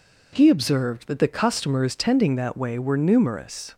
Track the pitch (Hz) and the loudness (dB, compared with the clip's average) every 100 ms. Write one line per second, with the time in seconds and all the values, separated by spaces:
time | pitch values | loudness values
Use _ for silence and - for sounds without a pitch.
0 | _ _ _ - 311 185 - 135 123 117 | _ _ _ 4 6 6 2 0 -2 -6
1 | - 143 151 - 233 - 147 135 131 - | -8 -8 -8 -2 -2 -2 -2 -2 -2 -2
2 | - 262 180 127 123 - 123 117 131 139 | 0 2 2 0 -4 -6 -6 -4 -2 0
3 | 160 240 165 95 64 - - | 2 4 2 -2 -10 -14 -16